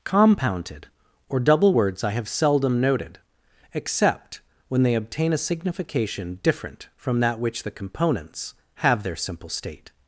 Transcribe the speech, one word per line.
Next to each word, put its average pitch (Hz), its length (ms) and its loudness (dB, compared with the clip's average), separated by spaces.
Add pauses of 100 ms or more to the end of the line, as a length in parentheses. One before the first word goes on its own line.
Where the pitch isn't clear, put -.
Compounded 131 840 2 (420)
or 135 100 0
double 156 340 6
words 104 340 2
I 104 60 0
have 107 180 -4
seldom 135 520 2
noted, 131 380 -2 (560)
except - 640 -2 (280)
when 131 140 2
they 120 120 4
obtain 151 380 -2
a 151 60 0
signification 131 1040 -4
different - 540 -2
from 120 240 -2
that 120 200 0
which 117 240 -4
the 104 60 -6
components 101 840 -4 (220)
have 120 260 0
their 90 140 -6
simple 82 320 -10
state. - 420 -12 (160)